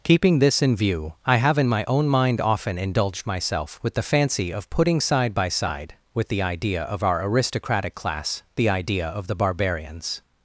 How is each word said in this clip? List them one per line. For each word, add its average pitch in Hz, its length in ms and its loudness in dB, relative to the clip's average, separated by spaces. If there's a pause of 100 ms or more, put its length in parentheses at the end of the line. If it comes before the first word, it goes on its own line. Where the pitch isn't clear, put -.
Keeping 170 360 4
this 139 240 4
in 127 120 4
view, 87 380 0 (140)
I 127 100 4
have 139 220 2
in 135 80 2
my 110 200 0
own 147 200 2
mind 131 340 2
often 104 380 0
indulged 95 480 -2
myself 87 560 -4
with 117 100 -2
the - 80 -2
fancy 131 500 0
of 101 200 -8
putting 165 280 2
side 123 360 0
by 92 160 0
side 76 440 -6 (200)
with 113 140 -2
the 101 120 -2
idea 90 440 -2
of 95 180 -4
our 90 200 2
aristocratic 107 720 0
class, - 480 -6 (140)
the 113 140 2
idea 92 380 -2
of 92 180 -6
the 95 100 -4
Barbarians. 85 880 -2 (220)